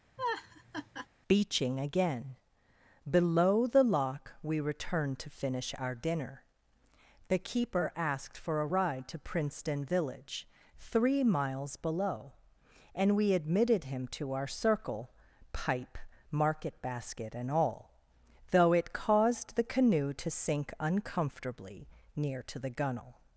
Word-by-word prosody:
Beaching 145 -10 +3
again, 140 -4 -1 0.7
below 175 - +5
the 270 +2 +7
lock, 140 - 0
we 155 0 -1
returned 150 -1 -2
to 150 - -10
finish 130 -2 -3
our 125 -1 -3
dinner. 135 -1 -4 0.9
The 185 -1 +3
keeper 240 -2 -1
asked 145 -5 -3
for 155 -2 -1
a 150 - -1
ride 160 -7 0
to 165 - -8
Princeton 145 -2 -3
village, 165 -3 -3 0.3
three 260 +4 +2
miles 140 - +1
below, 165 -4 -3 0.6
and 195 +2 +3
we 205 -2 +4
admitted 185 - +3
him 130 -1 -6
to 135 +1 -5
our 135 +1 -3
circle, 215 - 0 0.4
pipe, 125 0 -3 0.4
market 155 0 0
basket 120 -3 -7
and 125 +1 -5
all, 155 - 0 0.6
though 175 -2 +8
it 170 -1 +2
caused 220 +2 +3
the 235 - +3
canoe 220 - +3
to 165 +5 -5
sink 145 -3 -2
uncomfortably 135 - -3 0.3
near 135 -4 -3
to - - -9
the 135 - -5
gunwale. 125 -2 -5
155 Hz, 120 wpm, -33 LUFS, 135-185 Hz, 0.9 s, though